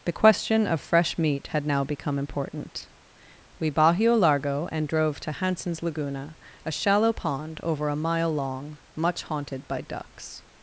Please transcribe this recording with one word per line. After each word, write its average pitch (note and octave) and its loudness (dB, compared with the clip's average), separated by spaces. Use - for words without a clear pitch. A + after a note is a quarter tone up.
The E3+ -2
question A3 4
of D#3 0
fresh - 2
meat D3+ 0
had D3 0
now C#3+ 2
become C#3+ -2
important. - -6
We D#3+ 0
Bajio E3+ 4
Largo C#3+ 2
and D#3 -2
drove D#3 0
to D#3 -6
Hansen's F3+ -4
Laguna, D3 -4
a D#3+ -4
shallow G#3+ 2
pond D#3 -4
over D3+ 0
a D3 -2
mile E3 0
long, C#3 -4
much E3+ -2
haunted C#3+ -6
by C#3 -4
ducks. - -12